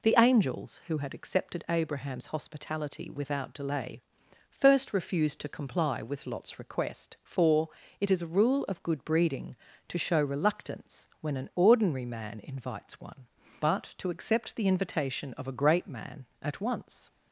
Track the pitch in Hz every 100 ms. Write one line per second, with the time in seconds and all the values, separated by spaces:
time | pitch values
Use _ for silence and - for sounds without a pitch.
0 | 220 214 240 254 143 - 120 - - 156
1 | 139 - - 147 - 165 - 170 156 143
2 | 143 127 - 151 - 147 - 156 147 -
3 | - 139 139 143 135 - 139 143 113 120
4 | _ _ _ - _ _ 277 277 - 190
5 | - 175 151 - - - 139 180 156 120
6 | 117 139 - - - - - - 143 -
7 | - - _ - 165 156 160 - - _
8 | 196 185 165 170 233 277 - 180 - 156
9 | - 160 170 135 - - - - _ 175
10 | - 165 143 139 196 - - - - -
11 | - _ 156 135 131 - 190 233 196 131
12 | 123 117 107 110 - 131 127 110 - -
13 | - - 123 _ _ - 151 196 - -
14 | 185 170 - 233 - - 196 185 180 -
15 | 139 - 143 120 127 123 143 175 - 120
16 | - - - _ 147 - 220 220 - -
17 | - _ _